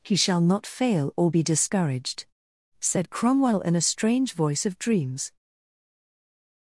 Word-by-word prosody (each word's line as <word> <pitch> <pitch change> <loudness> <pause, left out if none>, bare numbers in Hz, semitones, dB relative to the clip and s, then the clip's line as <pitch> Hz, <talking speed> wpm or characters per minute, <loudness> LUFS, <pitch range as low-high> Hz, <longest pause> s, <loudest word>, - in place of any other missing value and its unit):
"He 205 - -1
shall 175 +1 +3
not 185 +4 +2
fail 190 - -1
or 175 -1 +2
be 165 0 +2
discouraged," 155 -4 -1 0.5
said 180 -3 -1
Cromwell 245 -4 +2
in 170 -1 -1
a 170 - +1
strange 230 +8 +1
voice 150 -1 -1
of 190 -3 -4
dreams. 145 - -2
175 Hz, 135 wpm, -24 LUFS, 155-220 Hz, 0.5 s, shall